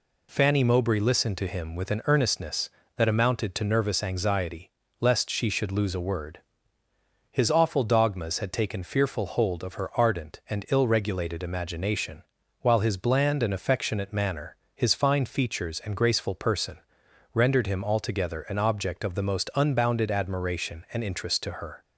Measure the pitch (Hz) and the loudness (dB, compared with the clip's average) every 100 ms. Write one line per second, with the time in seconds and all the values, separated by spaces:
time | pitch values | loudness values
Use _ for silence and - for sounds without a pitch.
0 | _ _ _ - 143 143 123 123 120 107 | _ _ _ 2 4 6 6 6 4 2
1 | 107 123 117 92 92 92 80 82 95 107 | 4 2 0 -2 -2 -4 -6 -4 -2 -2
2 | - 147 120 - 80 - - _ _ - | 2 2 2 -2 -6 -6 -8 _ _ 0
3 | 113 110 120 123 101 - 104 113 104 98 | 2 4 2 0 -4 -2 0 2 2 -2
4 | 98 92 104 98 87 80 - _ _ _ | -2 -2 0 0 -2 -6 -14 _ _ _
5 | 120 120 - - 113 - 101 98 101 92 | 0 2 -2 -2 -2 -2 -2 0 0 -2
6 | 90 90 76 80 _ _ _ _ _ _ | -2 -4 -6 -14 _ _ _ _ _ _
7 | _ _ _ - 117 156 160 143 110 113 | _ _ _ -2 2 4 2 2 4 4
8 | 113 92 82 - 95 - 107 101 90 135 | 4 0 -6 -4 -4 -2 -2 -4 -4 0
9 | 139 - 98 - 104 87 92 - 95 - | 0 0 -2 0 0 0 -6 -6 -4 2
10 | 117 92 76 - - 101 - 135 123 113 | 2 2 -8 -16 -6 -6 0 2 4 2
11 | 104 92 85 82 87 90 85 82 98 107 | 2 -2 -2 -4 -4 -4 -4 -4 -2 -2
12 | - 76 _ _ _ _ 123 113 110 95 | -4 -12 _ _ _ _ 2 4 2 0
13 | 120 131 143 147 110 95 - 131 - 107 | 0 2 2 2 0 0 0 0 0 -4
14 | 98 104 101 80 73 _ _ _ 117 - | -2 -2 -2 -2 -10 _ _ _ 0 2
15 | 139 143 127 - 123 - 85 80 107 98 | 2 2 0 -2 -2 -2 -6 -6 -6 2
16 | 117 113 - 92 113 98 - 80 _ _ | 2 2 -4 -2 -2 -2 -4 -10 _ _
17 | _ _ _ 113 127 135 101 95 104 110 | _ _ _ 0 2 2 0 -2 0 -2
18 | - 95 87 82 - 101 107 107 95 85 | 0 -2 -2 -4 -4 0 0 0 -4 -4
19 | 101 92 98 95 - - 147 123 120 117 | -4 -2 -2 -2 -2 0 0 2 0 0
20 | 107 101 95 92 90 87 - 80 - 117 | 0 0 -2 -2 -2 -4 -6 -10 -8 -6
21 | 107 90 85 - 95 87 80 - _ | -4 -6 -4 -4 -4 -8 -12 -14 _